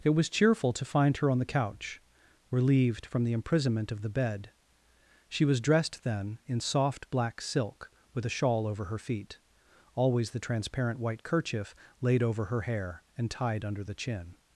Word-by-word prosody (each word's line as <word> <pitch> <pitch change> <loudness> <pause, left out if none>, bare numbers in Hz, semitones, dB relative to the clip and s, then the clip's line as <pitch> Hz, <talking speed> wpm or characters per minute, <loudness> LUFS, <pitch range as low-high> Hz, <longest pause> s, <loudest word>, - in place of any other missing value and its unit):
It 150 0 +5
was 165 -1 +4
cheerful 205 - +5
to 135 - -4
find 140 +1 +4
her 145 - +3
on 130 - +4
the 125 - +1
couch, 115 -9 -3 0.5
relieved 125 - +4
from 120 +10 -1
the 120 0 +1
imprisonment 115 -3 +1
of 110 -3 -6
the 115 - -4
bed. 105 -3 -2 0.8
She 155 - +3
was 140 -4 +3
dressed 155 +5 +3
then 105 -2 -4
in 125 -4 -1
soft 135 +3 0
black 120 -4 -1
silk - - -3 0.2
with 120 - -3
a 120 - -2
shawl 115 -5 +2
over 105 0 -4
her 110 +4 -5
feet; 105 -2 -6 0.6
always 120 -3 +2
the 120 - -5
transparent 115 +2 -2
white 115 -1 -3
kerchief 120 -11 -2 0.3
laid 125 -1 +4
over 115 -1 0
her 120 +1 -2
hair 100 -7 -5
and 115 -1 -2
tied 115 -4 -2
under 105 -1 -5
the 105 - -9
chin. 100 -7 -6
120 Hz, 180 wpm, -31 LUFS, 110-130 Hz, 0.8 s, It